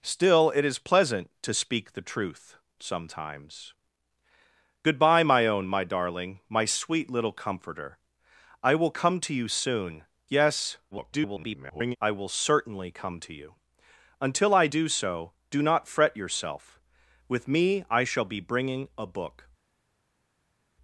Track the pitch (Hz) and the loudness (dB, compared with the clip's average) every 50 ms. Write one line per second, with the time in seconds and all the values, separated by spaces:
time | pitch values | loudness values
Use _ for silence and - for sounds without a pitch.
0 | - - - - 175 190 175 160 160 156 - 143 143 143 127 - _ - - 190 | -8 -10 -2 2 6 6 8 8 6 6 4 2 2 2 -2 -4 _ 4 6 6
1 | 190 131 117 95 82 _ _ _ - - 107 - - _ 123 113 98 - _ - | 6 6 0 -4 -4 _ _ _ -6 -4 -4 -4 -2 _ -2 -4 -4 -6 _ -14
2 | 87 - - 117 104 87 78 - - - - _ _ _ _ _ - - 95 87 | -12 -8 -4 -4 -4 -4 -6 -10 -20 -20 -20 _ _ _ _ _ -8 -6 -6 -6
3 | 85 78 - 80 78 76 76 71 73 78 - - - - _ _ _ _ _ _ | -6 -8 -12 -10 -10 -10 -12 -14 -16 -18 -18 -18 -18 -20 _ _ _ _ _ _
4 | _ _ _ _ _ _ _ _ _ _ _ _ _ _ _ _ - 156 151 131 | _ _ _ _ _ _ _ _ _ _ _ _ _ _ _ _ 0 0 4 4
5 | 156 156 165 165 165 151 131 123 117 110 104 98 95 92 98 98 92 85 98 90 | 6 6 6 6 6 6 6 6 6 4 2 0 0 0 -2 -2 -2 0 -2 -2
6 | 90 90 85 90 90 92 98 95 _ _ 110 113 110 107 - - - - 165 165 | -2 -2 -4 -6 -8 -10 -12 -16 _ _ -2 0 0 0 -2 -4 -4 -2 -2 -4
7 | 139 - 127 120 113 107 - - - 104 95 90 - 87 80 85 73 69 - _ | -2 -2 -2 -2 -2 -2 -4 -4 -6 -6 -6 -6 -8 -12 -12 -10 -12 -12 -14 _
8 | _ _ _ _ _ _ _ - - - - _ - 127 147 160 170 156 - - | _ _ _ _ _ _ _ -20 -20 -20 -18 _ 2 2 2 4 2 -2 -2 0
9 | - 175 180 180 - - 147 127 117 107 - - - 135 123 110 92 87 80 78 | 0 0 0 0 -4 -4 -4 -4 -2 -2 -4 -2 -2 0 -2 -2 -2 -6 -10 -14
10 | - _ _ _ _ _ 135 143 147 151 147 - - - - - _ _ 98 104 | -18 _ _ _ _ _ 2 4 4 4 2 0 -6 -6 -10 -12 _ _ -14 -14
11 | - _ - 143 151 101 101 92 80 110 104 67 67 69 73 76 120 123 123 _ | -14 _ -4 -4 -4 -4 -6 -10 -8 -10 -10 -10 -12 -16 -6 -6 -4 -4 -2 _
12 | 107 107 104 98 101 92 - - - - 151 147 - 117 104 98 92 90 - - | 0 0 0 -2 -6 -6 -6 -4 0 2 2 0 0 -4 -10 -10 -10 -10 -12 -10
13 | - 95 87 82 - - 82 73 71 78 - _ _ _ _ _ _ _ _ _ | -10 -10 -10 -10 -14 -16 -16 -16 -16 -20 -20 _ _ _ _ _ _ _ _ _
14 | _ _ _ _ 131 135 131 - 196 208 202 185 165 147 139 156 160 151 - - | _ _ _ _ -4 -4 0 0 2 4 6 4 4 4 2 -2 -2 -2 -2 -2
15 | - 95 87 85 82 85 _ _ _ _ - 143 147 156 165 156 - - - - | -2 -4 -4 -4 -8 -12 _ _ _ _ -2 0 2 2 2 0 -2 -4 2 2
16 | 151 - - 107 95 85 - - - 80 73 71 - _ _ _ _ _ _ _ | 2 2 2 -4 -8 -6 -6 -6 -6 -8 -8 -10 -14 _ _ _ _ _ _ _
17 | _ _ _ _ _ _ 123 120 - 131 139 160 175 185 196 196 - _ 117 120 | _ _ _ _ _ _ -4 -4 -2 0 0 2 2 2 0 -2 -2 _ 0 0
18 | 127 - - 131 110 92 110 101 90 - 117 127 131 131 131 131 139 - _ - | 0 0 -2 -2 -2 -2 -6 -10 -6 -4 -2 -2 -2 -2 -4 -6 -8 -10 _ -12
19 | 107 92 87 98 87 76 _ - - _ _ _ _ _ _ _ _ _ _ _ | -12 -8 -8 -8 -8 -8 _ -18 -20 _ _ _ _ _ _ _ _ _ _ _
20 | _ _ _ _ _ _ _ _ _ _ _ _ _ _ _ _ | _ _ _ _ _ _ _ _ _ _ _ _ _ _ _ _